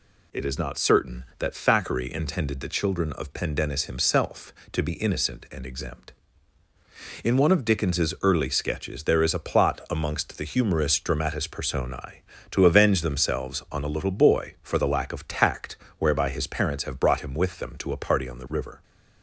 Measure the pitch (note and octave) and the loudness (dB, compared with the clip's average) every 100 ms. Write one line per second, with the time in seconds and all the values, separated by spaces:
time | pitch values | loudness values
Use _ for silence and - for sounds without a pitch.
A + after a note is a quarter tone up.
0 | _ _ _ - C#2 C#2 C#2+ - - A2 | _ _ _ -6 -4 -2 -4 -2 2 2
1 | - B1 - - D2 - - A2 F2 B1+ | 2 -12 -12 -6 -6 -2 2 2 0 -4
2 | B1+ E2 D2+ - C#2+ C2+ D2 - G2+ F2 | -4 -4 -4 -2 -4 -4 -4 -2 -2 0
3 | D#2+ - - - E2 D2+ D2+ C2+ - C2 | -2 -4 -8 -6 -4 0 -2 -2 -6 -2
4 | - C#3+ A2 - - - - - E2 - | 2 2 0 -8 -20 -20 -6 -2 -2 -2
5 | A2 - - A1+ - C2 C2 C2 B1+ - | -2 0 -4 -6 -12 -10 -10 -8 -10 -12
6 | - _ _ _ _ _ _ _ _ - | -20 _ _ _ _ _ _ _ _ -18
7 | - - A#2 B2+ D3+ F3+ A2 A2 F#2+ E2+ | -16 -4 2 4 6 4 4 2 2 2
8 | D#2+ - G2 E2+ C2+ - - A#1+ - A#1 | 0 2 2 4 2 -2 -2 -4 -6 -6
9 | - E2 D#2+ E2+ - A2+ F2 D2 - D#2+ | 0 4 4 0 2 4 4 2 -4 -2
10 | D#2 D2+ - - D#2+ B2 A2+ E2 D2+ - | -2 -4 -8 -10 -2 0 2 2 2 0
11 | - D#2 D#2 D2 - - D2 C#2 B1 B1 | 0 0 0 -4 -8 -6 -4 -4 -4 -8
12 | - - _ - - - F2+ F2 G#2 F#2 | -12 -18 _ -20 -4 6 8 8 6 4
13 | E2+ C#2 - C2 C2 C2 - D2 D2 D#2 | 0 0 0 -2 -4 -8 -6 -4 -2 -2
14 | F#2+ G2 C#3+ B1 - - - D#2+ C#2+ C#2+ | -2 4 4 4 -2 -14 -4 0 2 0
15 | C2+ D2 - - F#2 - - - - _ | -2 -8 -8 0 0 0 -12 -16 -20 _
16 | D#2 C#2+ C#2 C2 - - F2 C#2 - C2+ | 2 2 0 -2 -6 -2 -2 -2 -6 2
17 | D#2 C#2+ C#2 C2+ F#2 - A#1 A1+ - C#2 | 2 2 -2 0 -2 -2 -10 -8 -6 -6
18 | - C#2+ B1+ A#1+ B1 D2+ A1+ - _ _ | 0 0 0 -8 -4 -4 -4 -14 _ _
19 | _ _ | _ _